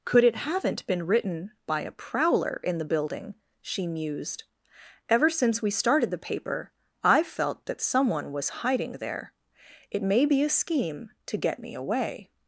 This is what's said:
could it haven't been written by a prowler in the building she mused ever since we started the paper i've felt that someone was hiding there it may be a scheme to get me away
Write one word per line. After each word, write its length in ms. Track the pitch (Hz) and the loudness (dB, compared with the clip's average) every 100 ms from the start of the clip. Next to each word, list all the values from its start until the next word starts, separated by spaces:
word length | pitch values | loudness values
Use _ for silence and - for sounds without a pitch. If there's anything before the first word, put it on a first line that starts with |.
could 200 | - 247 | 6 6
it 120 | 240 | 6
haven't 520 | 233 285 370 220 175 - | 2 -4 0 0 -4 -4
been 180 | 175 | -4
written 460 | 170 220 196 165 190 _ - | 2 0 0 -4 -6 _ -4
by 140 | 151 | -2
a 100 | - | -4
prowler 680 | - - 247 330 233 - - | -10 -6 0 4 4 2 -2
in 140 | - 170 | -2 -2
the 60 | |
building 500 | 151 156 151 139 - - _ _ | 0 0 0 -4 -8 -14 _ _
she 260 | - - 175 | -8 -4 -2
mused 580 | 160 156 147 151 - - _ _ - - - - | -2 -2 -4 -6 -10 -14 _ _ -20 -20 -20 0
ever 200 | 233 311 | 4 4
since 320 | 330 233 220 | 4 0 2
we 100 | 208 | -2
started 400 | 202 233 302 175 | 0 2 2 2
the 60 | 170 | -2
paper 540 | - - - 151 - _ _ _ | -4 -6 -4 -6 -6 _ _ _
i've 240 | 180 240 339 | 4 4 2
felt 380 | - 147 - | -2 -4 -2
that 160 | - - | -8 -6
someone 500 | - 254 269 160 143 | 0 2 2 0 -2
was 180 | 143 - | -6 -6
hiding 440 | - 240 262 156 | -4 -2 -2 -2
there 400 | 135 113 - - _ _ _ - - _ | -6 -6 -6 -10 _ _ _ -20 -20 _
it 120 | 202 | -2
may 220 | 196 208 | 2 4
be 180 | 294 277 | 4 4
a 60 | 294 | 2
scheme 600 | - - 320 170 147 156 _ | 0 0 0 0 -4 -12 _
to 120 | - 185 | -8 -2
get 220 | 165 - | -2 -4
me 160 | - | -8
away 540 | 131 135 254 170 87 - _ | -8 -4 -2 -2 -6 -16 _